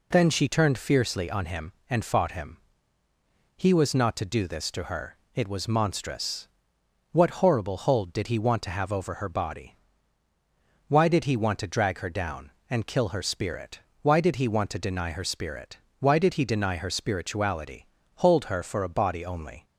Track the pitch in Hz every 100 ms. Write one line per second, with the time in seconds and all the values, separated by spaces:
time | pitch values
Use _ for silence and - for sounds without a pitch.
0 | _ 180 170 - 143 - 156 127 - 139
1 | 117 98 85 101 82 87 80 _ _ 120
2 | - 117 85 - 71 73 _ _ _ _
3 | _ _ _ _ _ _ 185 175 143 135
4 | 117 - 95 117 90 78 - - 85 82
5 | - _ _ - 101 98 - 110 104 -
6 | - 62 - - - _ _ _ _ _
7 | _ 156 175 - 185 135 98 92 - 127
8 | 92 107 101 117 113 113 - 95 95 101
9 | 92 87 101 90 82 80 62 _ _ _
10 | _ _ _ _ _ _ _ _ _ 147
11 | 165 165 143 123 107 101 90 - 98 90
12 | 92 85 82 69 71 _ _ 120 - 143
13 | 110 98 - - 95 67 - - _ _
14 | 147 156 170 127 123 107 101 95 98 92
15 | 85 85 87 - 85 67 - - _ _
16 | 135 156 180 - 123 110 98 85 95 -
17 | - 95 - 104 101 85 71 64 _ _
18 | _ _ 180 165 - 92 - 107 92 101
19 | 98 85 85 87 78 - _